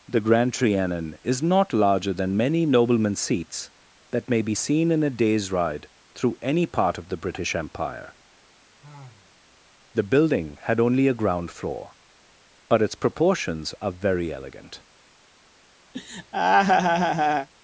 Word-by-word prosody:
The 115 - 0
Grand 115 +3 +3
Trianon 90 -9 -1
is 125 +2 -1
not 185 +2 +2
larger 100 -3 +2
than 95 +1 -3
many 150 +10 +2
noblemen's 120 -6 +3
seats - - -4 0.4
that 120 +1 -4
may 115 -3 +2
be 110 0 -3
seen 155 +10 +1
in 155 -1 +2
a 145 - +1
day's 110 -5 0
ride 85 -5 -2 0.3
through 120 -2 -2
any 165 +7 0
part - - 0
of - - -13
the - - -5
British - - -5
empire. - - -7 1.8
The 110 -1 0
building 100 - +1
had 115 0 -1
only 125 +3 +4
a 130 - +2
ground 90 -7 -2
floor, - - -9 0.8
but - - +4
its - - 0
proportions 80 -2 -1
are 100 -2 -3
very 90 -3 -2
elegant. 65 0 -14
110 Hz, 130 wpm, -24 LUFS, 95-130 Hz, 1.8 s, only